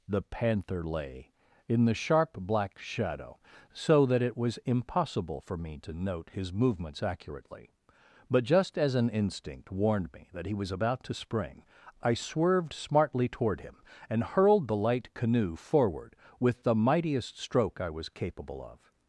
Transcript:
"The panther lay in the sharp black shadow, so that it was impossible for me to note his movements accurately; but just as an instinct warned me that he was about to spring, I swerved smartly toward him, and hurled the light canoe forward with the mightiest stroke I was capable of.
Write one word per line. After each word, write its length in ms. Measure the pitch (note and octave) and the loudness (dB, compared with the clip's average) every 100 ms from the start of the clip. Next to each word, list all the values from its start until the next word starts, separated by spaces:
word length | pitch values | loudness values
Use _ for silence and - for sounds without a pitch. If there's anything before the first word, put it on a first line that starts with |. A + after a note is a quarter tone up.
| - | -2
"The 160 | G2 | -4
panther 600 | - - A#2 G#2+ - F2+ | -2 -2 0 0 -2 -6
lay 480 | E2 D#2+ C#2 C2 - _ _ _ - | -4 -4 -6 -12 -18 _ _ _ 0
in 180 | A#2 | 4
the 80 | A#2 | 4
sharp 400 | G#2+ - D#3+ D#3+ | 2 2 2 2
black 460 | - F#2 A2 G2+ - | -4 -2 -2 -2 -8
shadow, 580 | - - F#2+ D2 - - _ - - | -10 -4 -4 -4 -12 -18 _ -20 -20
so 360 | - - D3+ C3+ | -8 4 4 6
that 160 | B2 | 2
it 160 | B2 A#2 | 0 0
was 180 | A#2+ - | -2 -2
impossible 760 | - B2 - F3+ D#3+ A#2 E2 D2 | 0 0 0 -2 0 -4 -4 -10
for 160 | - F2 | -8 -8
me 180 | E2 D2 | -8 -10
to 120 | - | -10
note 380 | D#2+ F#2+ F2 D#2+ | -6 -6 -6 -8
his 240 | G2+ F#2 | -8 -6
movements 480 | F#2+ B2+ F2+ D#2+ D2 | 0 0 0 -8 -6
accurately; 720 | G2+ F2+ - C#2 - - - _ _ _ _ - _ | -6 -6 -10 -14 -14 -20 -20 _ _ _ _ -20 _
but 160 | B2 A#2 | 0 4
just 320 | F3 F#3 - | 4 4 0
as 160 | C#3+ | 2
an 160 | B2+ A#2 | 4 2
instinct 640 | G#2+ G2+ - - C2+ - | 2 0 -2 -12 -12 -10
warned 420 | F#2+ G#2+ G#2+ D#2+ | 0 2 2 -2
me 160 | - - | -10 -14
that 140 | F2 F2+ | -10 -6
he 80 | |
was 180 | G#2 F#2+ | -4 -4
about 320 | F#2+ A2 C3 | -2 -2 -2
to 100 | - | -6
spring, 520 | - - A2+ D#2+ - _ - - - | -10 -4 -4 -4 -10 _ -20 -20 -4
I 120 | A#2+ | 0
swerved 580 | A#2 - D#3 E3+ F#3 E3 | 0 -2 0 2 2 0
smartly 560 | - - D3 D3+ B2+ B2 | -10 2 2 4 0 -2
toward 320 | - A#2 F2 | 0 -2 -2
him, 220 | - - - - - | -8 -20 -20 -20 -4
and 160 | A2+ | -2
hurled 440 | G#2+ - G3 G#3+ B2 | 0 4 6 6 2
the 80 | G#2+ | 0
light 380 | A2 B2 - | 2 0 -4
canoe 440 | - A2+ A#2+ F#2+ E2 | -4 2 2 2 -4
forward 580 | - D#3 A2+ C#2+ A#1 - - _ | 2 4 4 0 -12 -20 -20 _
with 240 | B2 - | 0 2
the 100 | B2 | 2
mightiest 640 | A2 A#2 E3 E3 C3+ - - | 4 4 2 2 -2 -4 -12
stroke 440 | - C3 G2 - | 0 0 0 -2
I 80 | F2+ | -6
was 180 | D#2+ D#2 | -6 -10
capable 560 | - F#2+ - C#2+ C2+ | -6 -6 -6 -12 -12
of. 260 | A#1+ A1+ _ _ | -12 -16 _ _